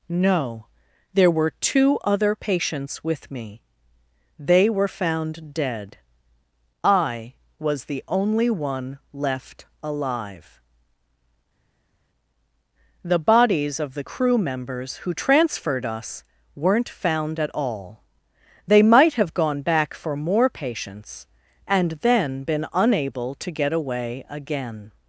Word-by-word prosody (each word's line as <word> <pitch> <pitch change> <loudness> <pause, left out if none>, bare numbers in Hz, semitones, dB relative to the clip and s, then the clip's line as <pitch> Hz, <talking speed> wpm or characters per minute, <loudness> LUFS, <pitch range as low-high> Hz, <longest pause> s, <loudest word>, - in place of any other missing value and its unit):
"No. 170 - 0 0.5
There 185 -2 +6
were 160 -1 +1
two 275 +1 +3
other 205 +1 +2
patients 165 -9 -3
with 160 -2 -4
me. 115 -5 -10 0.8
They 180 +7 +5
were 200 -2 +1
found 160 -4 -4
dead. 125 -10 -5 0.9
I 125 - +1 0.2
was 150 -4 -3
the 140 -3 -6
only 215 +6 +1
one 135 - -4
left 135 -2 -5 0.2
alive. 125 - -6 2.4
The 175 0 +1
bodies 165 - +4
of 145 -3 -5
the 145 -2 -6
crew 245 - +1
members 130 - -5
who 175 - -5
transferred 270 - +2
us 110 - -7 0.3
weren't 200 +10 +1
found 160 -3 -2
at 150 -1 -1
all. 110 -7 -6 0.6
They 210 0 +8
might 255 +9 +8
have 210 -9 0
gone 150 -4 0
back 155 0 +1
for 150 -3 -5
more 195 - +2
patients 110 - -9 0.4
and 185 -4 +2
then 160 - +1
been 155 +1 -2
unable 140 - 0
to 180 - -7
get 145 -2 -1
away 125 -5 -4
again." 130 -8 -7
155 Hz, 115 wpm, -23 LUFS, 130-190 Hz, 2.4 s, They